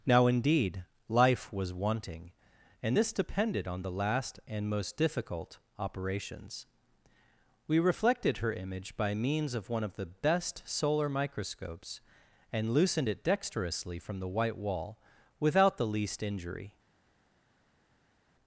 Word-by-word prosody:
Now, 125 -1 +8
indeed, 125 - +3 0.2
life 125 +1 +5
was 95 -2 -3
wanting; 90 -4 -3 0.5
and 110 - +1
this 225 0 +4
depended 205 - -1
on 90 0 -4
the 95 0 -5
last 105 +7 -1
and 105 -1 -4
most 105 -1 -2
difficult 125 - -2 0.2
operations. 95 +1 -6 1.0
We 155 +1 +5
reflected 220 +8 +3
her 115 -1 -1
image 95 +2 -8
by 105 -1 0
means 140 +6 0
of 110 -5 -5
one 115 -2 -1
of 105 -3 -6
the 95 - -4
best 150 - 0
solar 150 0 +1
microscopes, 105 -11 -4 0.5
and 110 +1 0
loosened 155 -4 +4
it 105 - -2
dexterously 90 - -1
from 95 +1 -8
the 95 0 -5
white 115 +3 0
wall, 105 0 -4 0.4
without 190 +6 +6
the 120 - +1
least 105 -1 -2
injury. 100 -1 -6
110 Hz, 130 wpm, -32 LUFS, 95-145 Hz, 1.0 s, Now